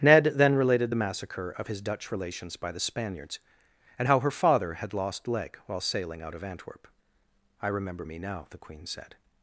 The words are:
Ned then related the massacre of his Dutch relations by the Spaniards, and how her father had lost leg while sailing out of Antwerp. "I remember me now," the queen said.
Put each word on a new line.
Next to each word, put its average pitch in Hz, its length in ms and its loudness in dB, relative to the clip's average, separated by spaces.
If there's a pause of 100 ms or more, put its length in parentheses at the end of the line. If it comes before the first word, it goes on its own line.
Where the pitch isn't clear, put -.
Ned 151 340 8
then 139 200 6
related 123 360 4
the 120 60 -2
massacre 98 560 -4
of - 160 -8
his 101 140 -4
Dutch 104 300 -6
relations 90 460 -6
by 87 140 -6
the 85 100 -10
Spaniards, 92 580 -6 (600)
and 127 100 2
how 135 140 6
her 143 100 2
father 113 440 4
had 95 180 -8
lost 98 360 -4
leg 113 380 -4
while 95 140 -6
sailing 82 420 -6
out 80 120 -10
of 85 100 -10
Antwerp. - 440 -12 (760)
"I 104 60 -2
remember 95 360 -4
me 80 160 -10
now," 92 320 -8
the - 80 -16
queen 80 280 -16
said. - 300 -12 (280)